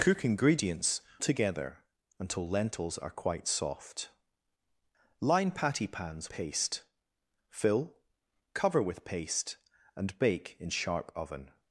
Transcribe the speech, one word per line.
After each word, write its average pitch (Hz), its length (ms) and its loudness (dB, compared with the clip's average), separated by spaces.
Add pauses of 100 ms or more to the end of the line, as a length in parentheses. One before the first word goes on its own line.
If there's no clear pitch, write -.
Cook 190 240 4
ingredients 107 760 4 (160)
together 90 680 0 (340)
until 92 280 -4
lentils 95 520 -2
are 67 100 -8
quite - 380 -4
soft. - 640 -4 (1080)
Line 180 300 4
patty 143 360 -2
pans 80 440 -8
paste; - 560 -4 (680)
fill, 110 480 2 (540)
cover 170 280 4
with 90 220 -2
paste - 540 -4 (400)
and 98 220 -4
bake 101 420 2
in 87 80 -6
sharp - 440 -4
oven. 73 380 -8 (200)